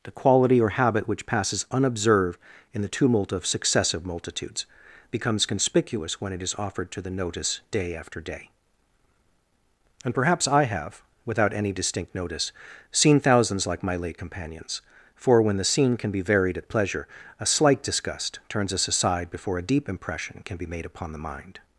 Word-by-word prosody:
The - - -14
quality 130 -2 +5
or 110 -2 +4
habit 110 0 +1
which 105 - -5
passes 105 -4 0
unobserved 110 -8 +2 0.3
in 105 - -5
the 100 - -3
tumult 110 -4 +1
of - - -4
successive 85 +2 +2
multitudes, 85 -2 -7 0.4
becomes 110 -3 0
conspicuous 105 - -1
when 100 -2 -6
it 90 - -9
is 90 - -2
offered 95 -3 -7
to 100 - -8
the 95 - -10
notice 90 -2 -3
day 85 -2 -3
after 80 - -12
day; - - -12 1.5
and 120 - -2
perhaps 175 +2 +3
I 145 +2 +5
have, 120 - -7 0.2
without 105 -2 +1
any 105 -2 -2
distinct 95 -2 -3
notice, 85 -5 -4 0.4
seen 150 -2 +7
thousands 115 -9 +4
like 90 -1 -4
my 90 -2 -2
late 85 0 -7
companions; 85 -4 -9 0.3
for, 120 -3 +5
when 105 -2 +2
the 95 -1 +1
scene 130 -5 +3
can 105 -1 -4
be 100 -1 -3
varied 95 -2 +2
at - - -9
pleasure, - - -2 0.3
a - - -7
slight - - +5
disgust - - -3
turns 100 -2 -3
us 90 - +1
aside 90 -1 +1
before 90 - -5
a 90 - -5
deep 140 +8 0
impression 90 -2 -7
can - - -9
be 90 0 -9
made 85 0 -9
upon 85 -4 -11
the 80 - -12
mind. 75 +4 -12
100 Hz, 175 wpm, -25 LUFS, 90-115 Hz, 1.5 s, seen